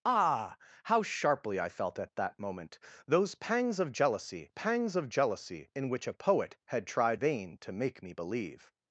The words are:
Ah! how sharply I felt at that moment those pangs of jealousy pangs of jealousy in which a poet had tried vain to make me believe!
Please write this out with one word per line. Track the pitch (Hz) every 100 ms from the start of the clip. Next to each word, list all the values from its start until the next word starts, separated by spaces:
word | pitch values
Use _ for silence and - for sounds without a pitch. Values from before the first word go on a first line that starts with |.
Ah! | 233 233 175 127 98 - - -
how | - 214
sharply | - - 151 143 110 95
I | 87
felt | - 92 -
at | 90
that | - 92 -
moment | 101 92 80 - - - -
those | 165 196
pangs | - - 240 247 196
of | 165
jealousy | 120 143 104 - 90 78
pangs | - 208 240 233 180
of | 135
jealousy | 135 131 95 - 85 69 139
in | 135
which | 123 -
a |
poet | - - 196 85 - _
had | 120 92
tried | - 117
vain | 110 143 131 92 -
to | -
make | 98 131 -
me | 92
believe! | 87 85 120 90 62 - _ _